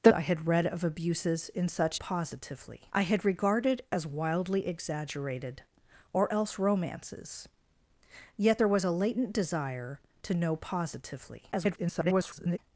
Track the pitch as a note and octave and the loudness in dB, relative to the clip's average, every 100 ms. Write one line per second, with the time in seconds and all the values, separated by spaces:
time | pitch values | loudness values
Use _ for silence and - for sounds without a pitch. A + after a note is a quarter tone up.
0 | A3+ F#3 E3 E3 D#3+ E3+ E3+ E3 E3+ D#3+ | 10 8 2 0 4 4 2 0 -2 -2
1 | E3 E3 F3 E3 - - F3+ - - - | -2 0 0 -2 -4 -4 -2 0 0 0
2 | - F3+ D#3+ C3+ - C3 - A#2 - G3 | -6 -4 -4 -8 -12 -12 -12 -18 -4 -2
3 | F3 G#3 G#3 F3+ G3+ A3 C4 B3+ - F3+ | 2 2 0 2 0 2 0 -2 -2 -4
4 | D3+ C#3+ D#3+ E3+ F#3 F#3+ - E3 - D3+ | -4 -2 0 0 0 -2 -2 -6 -6 -6
5 | D3+ D3 C#3 B2+ C3 C3 - _ _ - | -6 -6 -6 -6 -8 -12 -20 _ _ -20
6 | _ F#3 G3 G#3+ G#3+ - F#3+ G3+ E3+ - | _ 0 2 2 -2 0 2 2 0 -6
7 | - - - - - _ _ _ _ _ | -12 -14 -14 -16 -18 _ _ _ _ _
8 | _ - - - G#3+ A3 G#3+ G3+ F3+ E3+ | _ -20 -16 2 4 6 4 4 2 2
9 | G3+ A#3+ A3+ G#3+ E3+ E3 C3+ B2+ B2 C#3 | 0 0 0 0 0 -2 -2 -4 -8 -10
10 | _ _ - F3 E3+ D#3+ - F3+ E3+ C#3 | _ _ -2 0 2 -2 -2 -4 -4 -6
11 | - C3 - A2+ - G3 E3+ - F3 - | -10 -12 -12 -18 -6 -2 -2 0 -4 0
12 | E3 F#3 - - F3 F3 _ | 2 2 0 -4 -4 -4 _